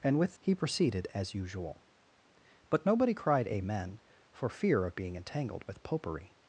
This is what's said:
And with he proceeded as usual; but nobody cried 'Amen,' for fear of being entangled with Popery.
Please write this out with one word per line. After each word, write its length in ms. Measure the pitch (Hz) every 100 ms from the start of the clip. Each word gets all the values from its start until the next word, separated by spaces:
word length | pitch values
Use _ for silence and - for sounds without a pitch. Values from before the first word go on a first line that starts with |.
And 140 | 139 147
with 160 | 175 -
he 160 | -
proceeded 520 | 185 147 - 156 95 -
as 200 | 104 98
usual; 460 | 101 92 95 85 - _ _ _ _ _ _ _ _ _
but 160 | 156
nobody 280 | 190 226 254
cried 340 | 214 - 139 117
'Amen,' 540 | 104 95 104 90 104 _ - _
for 180 | - 117
fear 360 | - 202 120
of 100 | 90
being 200 | - 92
entangled 500 | 90 87 143 127 92
with 180 | - -
Popery. 520 | - 160 87 80 87 _